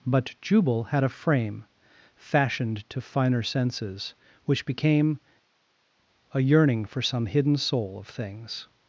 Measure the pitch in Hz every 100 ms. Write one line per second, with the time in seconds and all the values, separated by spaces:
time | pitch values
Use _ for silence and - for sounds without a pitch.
0 | 127 131 127 - - 214 156 113 110 143
1 | 131 - - 139 107 104 - _ _ _
2 | _ _ - 147 135 - 117 107 - 127
3 | - 139 127 123 110 135 123 - 107 95
4 | - _ _ _ - 139 - 131 156 151
5 | 151 147 _ _ _ _ _ _ _ _
6 | _ _ _ 139 131 156 151 117 104 127
7 | - 123 113 143 139 143 - 131 101 101
8 | 101 - 104 104 113 - - _